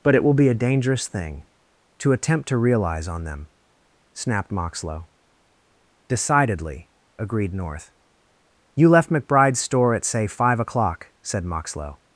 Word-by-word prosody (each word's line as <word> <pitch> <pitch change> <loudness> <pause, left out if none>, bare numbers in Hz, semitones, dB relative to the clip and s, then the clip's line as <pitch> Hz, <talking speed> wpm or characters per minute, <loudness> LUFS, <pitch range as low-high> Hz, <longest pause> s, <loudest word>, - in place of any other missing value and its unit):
"But 145 -2 +5
it - - +4
will 145 - +5
be 140 -1 +5
a - - +2
dangerous 130 +2 0
thing, 80 -8 -10 0.5
to 140 - +2
attempt 155 +4 0
to 130 - 0
realize 105 -9 0
on 85 -2 -8
them," 75 -1 -12 0.7
snapped 105 -6 -4
Moxlow. 85 -3 -7 1.0
"Decidedly," 110 - 0 0.3
agreed 105 -4 -4
North. 85 -4 -10 0.8
"You 165 +4 +7
left 165 -1 +6
McBride's 135 -4 +3
store 125 -2 +2
at, 110 - -3
say, 110 -3 -1
five 120 +2 +1
o'clock?" 115 - -3
said - - -5
Moxlow. 75 -4 -9
115 Hz, 140 wpm, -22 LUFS, 85-135 Hz, 1.0 s, You